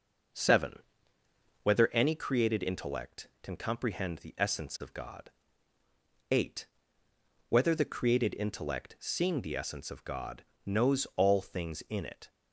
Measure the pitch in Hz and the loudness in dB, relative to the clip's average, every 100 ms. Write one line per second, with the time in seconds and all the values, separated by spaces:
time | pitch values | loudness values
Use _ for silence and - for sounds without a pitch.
0 | _ _ _ - - 110 71 - _ _ | _ _ _ -2 4 4 4 -10 _ _
1 | _ _ _ _ _ _ 104 104 113 117 | _ _ _ _ _ _ 2 6 4 4
2 | 139 156 - 131 113 110 90 92 73 67 | 2 0 -2 2 2 2 -2 -4 -4 -6
3 | 60 - - _ - 92 - 117 120 98 | -8 -14 -18 _ -12 -6 -4 -2 -4 -2
4 | 92 82 80 - 101 - 78 - - - | -4 -6 -10 -2 -2 -2 -8 -10 -10 -10
5 | 60 - - _ _ _ _ _ _ _ | -10 -12 -18 _ _ _ _ _ _ _
6 | _ _ _ 131 - - - _ _ _ | _ _ _ 0 0 -8 -16 _ _ _
7 | _ _ _ _ _ 120 170 160 - - | _ _ _ _ _ 4 4 2 0 0
8 | 120 123 113 - 104 - 73 65 - - | 2 2 2 0 -4 -4 -4 -6 -8 -12
9 | - - 180 156 87 67 - 73 - 69 | -8 -2 0 0 -2 -6 -6 -10 -10 -10
10 | - 67 60 64 _ _ - 101 127 139 | -6 -6 -6 -10 _ _ -2 2 2 2
11 | - - 98 101 - 92 85 80 - 107 | -2 2 4 4 0 -6 -6 -8 -6 -6
12 | 73 - - _ _ | -6 -12 -20 _ _